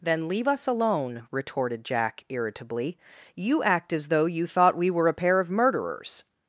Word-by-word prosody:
"Then 160 -1 0
leave 210 +9 -2
us 280 0 +2
alone," 195 - -1
retorted 130 -4 -4
Jack 115 -1 -2
irritably. 120 +5 -5 0.4
"You 255 - 0
act 175 -1 +2
as 150 -3 -1
though 155 -1 +3
you 170 +1 -1
thought 180 +2 +5
we 175 +2 +1
were 170 -2 +3
a 165 - +2
pair 180 +2 +3
of 180 -2 -3
murderers." 240 +7 0
170 Hz, 175 wpm, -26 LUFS, 135-185 Hz, 0.4 s, thought